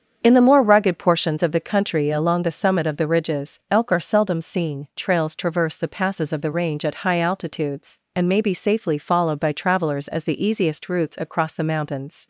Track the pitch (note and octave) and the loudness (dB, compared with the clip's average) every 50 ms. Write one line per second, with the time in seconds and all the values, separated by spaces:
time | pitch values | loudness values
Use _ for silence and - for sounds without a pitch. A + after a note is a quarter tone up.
0 | _ _ _ _ - A#3 B3 B3+ B3 B3 C#4+ C#4+ A#3+ G#3 G#3 G#3+ G3 G3 E3+ - | _ _ _ _ 4 6 6 8 8 8 6 6 6 6 6 6 6 2 -2 2
1 | - F3+ E3+ - - E3+ D#3 D#3 F3+ D#3 E3 E3 _ - - G3+ G3+ - - D#3 | 2 2 2 2 0 -2 0 0 0 0 0 -2 _ 0 0 0 0 0 0 0
2 | D3 D3 D3+ D3+ D#3 E3+ F3 F3 F3 E3+ D#3 - - F#3+ F#3+ F3+ D3+ D#3 D3 D3 | 0 0 0 0 0 0 0 0 0 -2 -4 0 0 2 2 2 0 -2 -2 -2
3 | D#3+ D3+ E3 E3 D#3 - D3+ C#3+ C#3 - - - _ _ G3 A3 A3+ - F#3 F3 | -2 0 0 0 0 0 -4 -4 -4 -8 -12 -16 _ _ 0 0 2 2 0 0
4 | - - - G#3 G#3+ G3 F3 E3 D#3+ - - F#3 E3+ D#3 C#3+ C#3 C#3+ _ _ - | 0 2 2 2 2 2 -2 -4 -4 -4 -4 -2 -2 -2 -4 -8 -10 _ _ -8
5 | - - F3+ E3+ D#3 D#3+ - - - F3 E3 F3+ E3 D#3 - - - D3+ - - | -2 0 0 0 0 -2 -4 -4 -6 -2 0 0 -2 -2 -2 -4 -6 -6 -4 -2
6 | F#3+ G3 G3 - D#3+ D3 E3 D3 D3+ D#3 D3 E3+ F3 E3 D3+ D3 - D#3 D3 - | -2 -2 -2 -2 -4 -4 -4 -4 -4 -4 -2 -2 -2 -2 -2 -2 -4 -4 -4 -2
7 | - F#3+ F3 E3+ E3+ E3+ F#3+ - - D#3+ - - D#3 C#3+ C#3 C#3+ - - - _ | -2 0 0 2 0 0 -2 -4 -6 -8 -4 -4 -2 -4 -4 -6 -10 -16 -18 _
8 | _ _ _ F#3 F3 F3 F#3+ G#3 G#3 - F#3 - - G#3+ G#3+ A3 - F3 D3+ D3 | _ _ _ -2 0 2 2 2 2 0 -2 0 0 0 0 0 0 -2 -2 -2
9 | - - F3 F3 F3 E3 D3+ D3 - D3+ D3 - - F#3 F#3 F#3+ F3 D#3 C#3+ C#3+ | 0 0 0 2 2 0 -2 0 -2 -2 -2 -2 0 0 0 2 0 0 -2 -2
10 | C#3+ - - E3 - - B2+ - F#3 G#3 A3 - F#3+ D#3+ D3+ - - - F3+ F3+ | -4 -4 -6 -4 -2 -2 -2 0 -2 -2 0 0 0 0 0 -4 -6 -4 -2 -2
11 | D#3+ D3 - - D#3+ _ - F#3 D#3+ D#3+ - - D#3+ D#3 D#3+ D#3 D3+ - D3 C3+ | -2 -2 -4 -10 -10 _ -2 -2 -2 -2 -2 -4 -2 -2 0 -2 -2 -4 -6 -8
12 | C#3 D#3+ - - - | -8 -10 -14 -16 -18